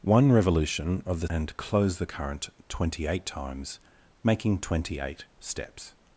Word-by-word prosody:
One 120 +7 +8
revolution 90 - +4
of 90 -2 -2
the 85 - -2
and 80 -2 -3
close 100 -4 +2
the - - -2
current 70 0 -6 0.2
twenty 80 -2 -2
eight 90 +3 -2
times, 70 -5 -7 0.4
making 110 -4 +3
twenty 85 -5 -2
eight 70 +1 -7
steps. - - -8
85 Hz, 145 wpm, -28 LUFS, 75-100 Hz, 0.4 s, One